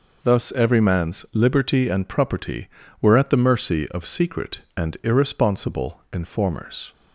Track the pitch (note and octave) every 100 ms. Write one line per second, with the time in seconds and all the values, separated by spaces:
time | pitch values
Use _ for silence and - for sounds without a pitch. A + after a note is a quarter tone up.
0 | _ _ B2 A#2+ - C3 A#2 A#2 G#2 F#2
1 | E2 F2 - A2+ B2 C#3+ C3 C3 B2+ F#2+
2 | F#2 - C3+ F#2 - A#1+ - - - _
3 | G#2 A#2+ C#3 B2+ B2 A#2+ - D#2+ D2 F2+
4 | - - F3 - - - _ - E2 -
5 | A#2 B2 C#3+ - A2+ F#2+ - C#2 B1+ -
6 | _ F2+ E2 - G2 D#2 - - - _
7 | _